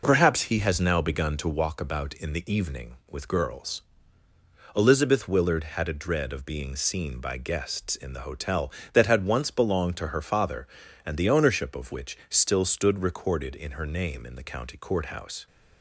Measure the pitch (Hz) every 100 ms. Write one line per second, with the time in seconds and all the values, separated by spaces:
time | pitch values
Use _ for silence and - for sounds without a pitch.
0 | - 135 170 - - 110 101 87 90 87
1 | 80 80 78 76 85 76 80 - 71 76
2 | 71 - 78 80 - 104 85 64 58 62
3 | _ 71 - 90 67 62 - - _ _
4 | _ _ _ _ _ _ - 104 110 135
5 | 139 135 - 92 87 80 78 - 82 73
6 | 85 80 67 65 69 76 67 69 - -
7 | 76 62 62 64 65 80 - - - -
8 | 67 64 65 65 - 90 69 - - 117
9 | 104 113 95 117 147 - 113 95 87 85
10 | 80 78 - 104 90 60 - - - -
11 | - 80 95 147 147 95 67 65 65 65
12 | 62 - - - - 95 92 - 101 101
13 | 92 - - 82 67 65 71 69 76 85
14 | 85 62 60 60 65 65 60 - - 92
15 | - - 50 - - _ _ _